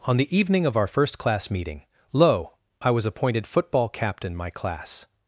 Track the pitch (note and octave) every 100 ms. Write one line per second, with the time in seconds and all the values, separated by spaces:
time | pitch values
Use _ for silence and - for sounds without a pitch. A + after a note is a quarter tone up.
0 | - B2 C#3+ F#3 F#3+ F#3+ D#3+ A2+ G2 -
1 | C#3+ - A#2+ G#2+ - F#2+ D#2+ D2 _ _
2 | _ C3+ E3 G2+ D#2 _ _ _ B2 A#2+
3 | G#2 - C3 A2+ G2+ - - C3+ A#2 -
4 | G#2+ - F#2+ F2 F2 - F#2+ D#2 - -
5 | - _